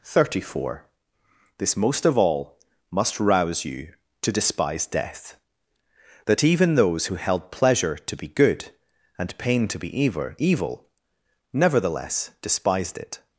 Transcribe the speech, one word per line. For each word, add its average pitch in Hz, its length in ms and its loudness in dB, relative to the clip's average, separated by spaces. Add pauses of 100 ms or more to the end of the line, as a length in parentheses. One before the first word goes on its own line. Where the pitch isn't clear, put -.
Thirty - 460 0
four, 67 380 -8 (720)
This - 180 -2
most 120 300 0
of 139 100 4
all 78 400 0 (320)
must 98 300 -2
rouse 92 440 2
you 69 300 -10 (300)
to 113 80 0
despise 80 560 -2
death: - 480 -6 (880)
That 107 180 2
even 165 320 4
those 90 320 4
who 95 100 -4
held 92 360 -2
pleasure 113 440 2
to - 220 -10
be 76 100 -10
good 110 440 2 (460)
and 90 220 -6
pain 120 300 0
to 90 100 -6
be 85 100 -6 (100)
evil 80 380 -2
evil 113 520 -2 (640)
nevertheless 95 760 0 (100)
despised - 560 -2
it. - 240 -14 (180)